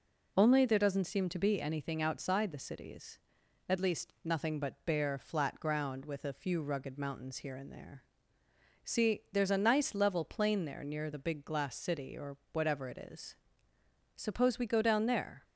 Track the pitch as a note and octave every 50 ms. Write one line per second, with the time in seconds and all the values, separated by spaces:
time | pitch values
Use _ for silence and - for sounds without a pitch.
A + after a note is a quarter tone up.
0 | _ _ _ _ _ _ _ F#3+ G#3 A#3+ B3+ C4+ C4 A#3 A3 G3 G3+ G3+ F3+ G3
1 | F#3 - - G3 F#3+ F3 - F3 F#3 G#3 G#3+ E3+ D3 D3+ D#3+ D#3 - - D#3+ D#3+
2 | D#3 D#3+ - - - - F#3 G3+ A3 F#3 D3 C3+ - - - - - D#2+ - -
3 | - - - _ _ _ _ _ _ _ _ _ _ - F#3 F3+ F#3 F#3 E3+ -
4 | - - _ _ _ E3 E3 D3+ - D#3 D#3 D3 C#3+ C3+ C3 _ _ - D#3 D3+
5 | D3 C#3+ C#3 C#3 - - - D#3 C#3+ - - - - D#3 D3+ D3+ D3 C#3 C3 C3
6 | C#3+ D3 C#3+ C3+ - C#3+ C3 - - F#3 F3+ E3 D3 C#3+ C#3+ C#3 C3+ C#3 C3 C#3
7 | C#3+ C#3+ C3+ - B2 C3 C3 - - C3+ C3 C3+ C#3 C#3 C3 - - D#3+ E3+ C3
8 | _ _ _ _ _ _ _ _ _ _ _ _ _ _ _ _ _ - - A#3
9 | A#3 A3+ G#3+ - _ _ - G3 G3 F#3 G3+ G3 G3+ A3 B3+ D4 C#4 - - G3+
10 | G3+ G3+ F3+ F3 D3+ _ - - G#3+ G#3+ G#3+ G3+ E3+ D3 C#3 C#3 D#3 C#3+ D3+ D3+
11 | D#3 D#3 C#3+ C#3+ - E3+ D#3+ D3 - - D#3 D3+ C#3+ C3 - - - - E3+ -
12 | C3+ C3 A2+ A#2+ C#3+ C#3+ C#3+ _ _ _ - D#3+ D#3 D#3 D3 C#3+ C3+ B2+ - -
13 | - - - - - - - _ _ _ _ _ _ _ _ _ _ _ _ _
14 | _ _ _ - - A3 G3 - B3 B3+ A3+ - A#3+ G#3 A#3 A3 A3 A3+ G#3+ G#3+
15 | G#3+ A#3+ B3+ F#3 - - - C3 _ _ _